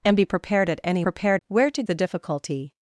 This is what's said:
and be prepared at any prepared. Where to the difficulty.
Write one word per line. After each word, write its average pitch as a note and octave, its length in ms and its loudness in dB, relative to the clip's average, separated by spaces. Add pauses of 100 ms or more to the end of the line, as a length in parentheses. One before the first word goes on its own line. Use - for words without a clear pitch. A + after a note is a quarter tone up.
and G#3 140 4
be G3 80 6
prepared G3 440 0
at D#3 140 -4
any F3+ 220 0
prepared. F#3 500 0
Where B3+ 240 2
to C#4 140 -6
the F3+ 100 -2
difficulty. D3 800 -4 (160)